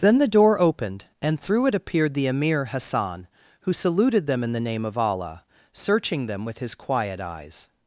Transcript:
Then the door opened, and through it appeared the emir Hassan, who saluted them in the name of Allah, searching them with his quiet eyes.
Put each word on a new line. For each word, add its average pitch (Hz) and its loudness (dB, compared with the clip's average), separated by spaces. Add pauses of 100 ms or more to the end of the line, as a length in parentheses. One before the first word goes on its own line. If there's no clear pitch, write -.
Then 220 6
the 285 4
door 214 6
opened, 113 0 (160)
and 156 0
through 233 0
it 247 2
appeared 156 0
the 139 0
emir 139 0
Hassan, 104 -4 (340)
who 185 -2
saluted 185 0
them 127 -2
in 117 -2
the 117 -2
name 113 -4
of 107 -6
Allah, 92 -2 (300)
searching 180 -2
them 104 -6
with 113 -8
his 117 -8
quiet 107 -4
eyes. 80 -12 (180)